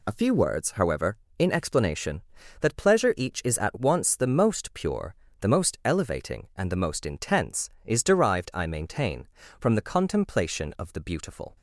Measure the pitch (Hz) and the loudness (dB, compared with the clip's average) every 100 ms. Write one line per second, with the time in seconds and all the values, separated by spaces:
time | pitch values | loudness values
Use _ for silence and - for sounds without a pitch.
0 | - - 247 208 76 64 - - 87 76 | -6 0 2 4 2 0 -4 0 0 2
1 | 80 110 _ - 175 165 - 139 98 73 | -2 -4 _ 0 2 2 0 2 2 0
2 | - 76 - - - - - - 202 226 | -6 -6 -12 -20 -20 -2 -2 2 4 6
3 | 247 - 127 - 123 117 107 101 131 170 | 4 0 -4 -2 -2 0 -2 0 2 2
4 | - - 127 139 214 - - - 76 62 | 0 0 2 4 2 0 -10 -6 -4 -4
5 | - - - _ 101 156 - - - 180 | -8 -14 -20 _ 2 4 2 -2 0 0
6 | 175 67 - 58 - - 92 90 85 - | 0 -4 -6 -10 -10 -6 -2 0 0 -2
7 | 78 71 - 196 90 - - - - 117 | -8 -8 -2 0 0 -6 -8 -12 -2 0
8 | - 190 131 90 - 87 82 78 - - | 4 4 4 2 -4 -6 -4 -4 -6 -4
9 | 120 62 - _ - - 233 214 - 180 | -4 -4 -12 _ -20 -2 2 2 2 -2
10 | 185 208 196 - 85 - 76 - - 80 | 0 0 0 -2 -2 -4 -6 -6 -10 -10
11 | 78 82 - - - - | -6 -6 -8 -14 -14 -14